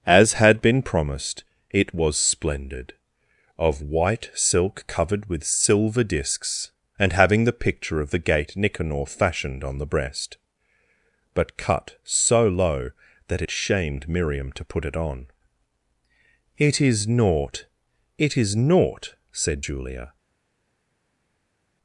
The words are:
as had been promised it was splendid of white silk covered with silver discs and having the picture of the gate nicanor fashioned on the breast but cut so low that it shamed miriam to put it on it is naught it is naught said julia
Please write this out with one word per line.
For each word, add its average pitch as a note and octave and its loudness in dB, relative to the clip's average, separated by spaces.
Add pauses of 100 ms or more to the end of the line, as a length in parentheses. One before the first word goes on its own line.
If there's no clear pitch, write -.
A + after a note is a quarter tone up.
as G2 8
had A2 6
been A#2+ 4
promised - -4 (260)
it G2 0
was D#2+ 0
splendid C2+ -4 (640)
of D2+ 0
white D#2+ -2
silk - 0
covered G2+ -2
with E2 -6
silver A2 2
discs - -6 (260)
and F#2+ 2
having G2 6
the A#2 2
picture - -4
of C#2+ -6
the F#2 -2
gate D#2 -2
nicanor D#2 -4
fashioned C#2+ -4
on C#2 -8
the C#2+ -6
breast C#2+ -6 (1000)
but - -2
cut - -4
so - 2
low E2 0 (380)
that F2+ -4
it E2+ -6
shamed D2+ -2
miriam D2+ -4
to - -14
put - -6
it D2+ -6
on C#2+ -6 (1300)
it D3 2
is A2 2
naught F#2+ 2 (520)
it D3+ 0
is G#2+ 0
naught B2+ 2 (160)
said D2 -4
julia B1+ -8 (1700)